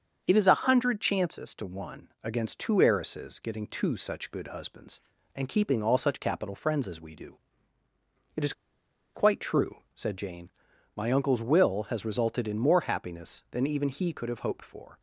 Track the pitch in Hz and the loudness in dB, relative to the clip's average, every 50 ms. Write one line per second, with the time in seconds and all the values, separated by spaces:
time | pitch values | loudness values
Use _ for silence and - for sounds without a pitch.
0 | _ _ _ _ _ - 185 214 185 185 151 - - 254 262 247 226 247 233 208 | _ _ _ _ _ 4 4 6 8 6 6 6 4 4 4 4 4 2 -2 -2
1 | - - 202 190 180 165 - - - - - - 107 90 92 95 92 73 - - | -2 0 0 0 0 -2 -2 -8 -10 -10 -8 -8 -8 -8 -6 -8 -8 -8 -10 -14
2 | - _ _ _ - 117 110 117 113 107 - - - - 214 196 151 120 104 92 | -16 _ _ _ -8 -2 -2 0 0 0 -2 -2 0 2 4 6 8 6 6 4
3 | - - - - 69 67 - - - 117 104 107 104 - - - - 175 120 95 | 0 -4 -6 -6 -8 -10 -12 -8 -8 -6 -6 -6 -6 -6 -4 -2 0 0 0 -2
4 | - - 85 - - - - 95 - - - 80 78 - _ - - - - - | -4 -6 -6 -6 -8 -8 -8 -8 -8 -8 -8 -8 -8 -10 _ -14 -14 -14 -14 -14
5 | _ _ _ _ _ _ _ - 139 131 - 208 208 - 135 110 104 110 123 127 | _ _ _ _ _ _ _ -6 -6 0 0 0 2 2 2 2 4 2 2 4
6 | - 147 131 - - 113 87 - - 98 98 - - 156 156 147 120 101 85 78 | 2 0 -2 0 -2 -2 -2 -2 -6 -8 -8 -4 -2 0 0 0 -2 -2 -6 -10
7 | 82 78 78 - 73 73 - _ _ _ _ _ _ _ _ _ _ _ _ _ | -12 -16 -14 -14 -14 -16 -16 _ _ _ _ _ _ _ _ _ _ _ _ _
8 | _ _ _ _ _ _ _ - 147 143 - _ _ _ _ _ _ _ _ _ | _ _ _ _ _ _ _ -2 0 0 -2 _ _ _ _ _ _ _ _ _
9 | _ _ _ - - 214 208 208 - - - 147 104 - - - _ _ _ - | _ _ _ 2 4 4 4 2 -4 0 2 2 2 0 -4 -16 _ _ _ -6
10 | - 113 98 92 104 92 87 87 87 92 _ _ _ _ _ _ _ _ _ - | -4 -4 -4 -4 -6 -8 -8 -10 -12 -16 _ _ _ _ _ _ _ _ _ -4
11 | 104 117 127 139 135 139 131 113 113 117 147 185 180 110 92 104 104 - 123 104 | 0 2 2 2 2 2 0 0 2 2 4 4 4 4 2 -2 -2 -2 -4 -4
12 | - 110 101 117 117 113 - 127 113 107 104 107 120 143 175 180 - - 101 90 | -2 -2 0 0 0 0 0 -2 -4 -2 -2 0 2 4 4 2 2 0 -4 -4
13 | - 90 85 85 82 - - - _ _ - 127 131 151 151 139 143 139 135 - | -4 -8 -10 -10 -10 -10 -12 -12 _ _ -4 -2 -2 -2 -2 -2 -2 -4 -2 -2
14 | 185 175 - - 120 113 120 - - 113 - - - - - - - - - _ | -2 -2 -2 -4 -6 -6 -6 -4 -4 -4 -4 -6 -10 -18 -16 -16 -16 -16 -20 _